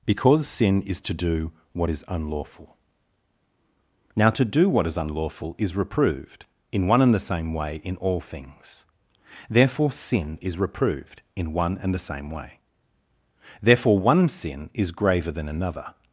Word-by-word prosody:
Because 135 +8 +4
sin 100 -8 +3
is 95 -2 -3
to - - -3
do 80 -1 -2 0.2
what 85 -1 -1
is 75 -4 -4
unlawful. 75 -4 -8 1.4
Now 110 +1 +6
to 130 +3 +2
do 160 - +3
what 90 - +2
is 80 - -4
unlawful 80 +1 -5
is 100 -4 -2
reproved 100 - -1 0.3
in 95 -3 0
one 120 +6 +5
and 125 -3 +6
the - - +2
same 80 -3 -4
way 75 -1 -5
in 90 0 -6
all 90 -1 -2
things. - - -14 0.6
Therefore 130 +4 +4
sin 80 -13 -1
is 90 -1 -6
reproved 100 -3 -3
in 80 -4 -5
one 85 +3 -1
and 95 -1 -2
the - - -3
same 75 -4 -6
way. 75 -4 -12 1.0
Therefore 115 -2 +6
one 170 - +5
sin 75 - -6
is 100 -7 -1
graver 90 -2 0
than 75 -2 -7
another. 85 +4 -6
90 Hz, 155 wpm, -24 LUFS, 80-110 Hz, 1.4 s, Now